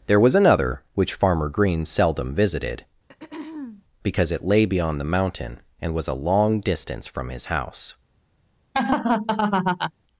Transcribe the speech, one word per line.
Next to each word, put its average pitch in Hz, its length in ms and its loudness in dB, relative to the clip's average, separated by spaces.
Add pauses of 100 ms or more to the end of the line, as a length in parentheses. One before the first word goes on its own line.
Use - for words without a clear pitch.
There 104 120 6
was 127 140 6
another 98 480 4 (140)
which 95 180 0
Farmer 85 340 2
Green 82 380 0
seldom 73 480 0
visited, 73 520 -2 (1160)
because 87 280 0
it - 140 -4
lay 107 200 4
beyond 82 360 0
the 76 100 -2
mountain 90 500 -2 (200)
and 85 120 -4
was 80 140 -4
a 73 60 -4
long 101 460 2
distance 78 480 -4
from 64 220 -8
his 62 160 -6
house. - 500 -6 (2250)